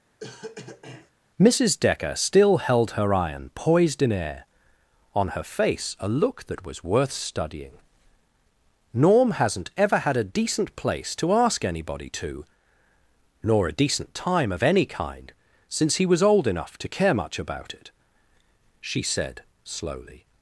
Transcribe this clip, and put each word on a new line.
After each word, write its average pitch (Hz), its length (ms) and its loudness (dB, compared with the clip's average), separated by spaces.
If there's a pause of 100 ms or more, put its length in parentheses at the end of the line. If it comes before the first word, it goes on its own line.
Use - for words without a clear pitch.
(1400)
Missus 233 360 6
Decker 82 400 0
still 202 420 4
held 120 340 0
her 104 200 0
iron 76 440 -2
poised 165 480 2
in 120 80 2
air, 76 340 -4 (720)
on 98 140 0
her 82 140 -6
face - 560 -4
a 95 80 -6
look 156 400 -2
that - 200 -10
was 67 180 -12
worth 127 260 2
studying. 78 680 -8 (1120)
"Norm 196 400 4
hasn't 107 460 -2
ever 202 220 2
had 143 140 0
a 117 100 0
decent 208 520 -2
place 82 380 -4
to 170 180 0
ask 233 320 2
anybody 76 460 -6
to, 69 340 -8 (960)
nor 104 240 4
a 76 120 -6
decent 143 340 0
time 160 400 -2
of 87 100 -4
any 165 220 4
kind 67 480 -8 (380)
since - 260 0
he 185 80 2
was 175 180 4
old 202 240 6
enough 85 300 -2
to - 120 -10
care 190 260 2
much 80 240 -4
about 76 340 -10
it," - 200 -20 (840)
she - 220 -6
said - 420 -6 (220)
slowly. 67 640 -12 (140)